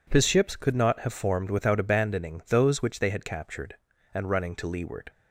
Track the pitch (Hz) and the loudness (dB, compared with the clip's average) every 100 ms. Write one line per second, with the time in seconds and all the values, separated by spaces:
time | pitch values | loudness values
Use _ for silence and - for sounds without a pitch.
0 | _ 143 - 185 196 - - 127 117 - | _ 4 6 2 2 -2 -2 2 2 2
1 | 120 - 101 92 95 101 110 104 101 107 | -4 -2 0 0 0 0 2 0 2 2
2 | 107 98 85 85 - 117 139 143 117 - | 2 -2 -6 -12 0 4 4 2 -2 0
3 | 101 101 - 82 - - - - _ _ | -2 -2 -6 -10 -10 -12 -12 -14 _ _
4 | _ 95 98 98 87 85 87 87 85 - | _ -6 -2 -2 -2 -6 -4 -4 -6 -8
5 | - _ _ | -14 _ _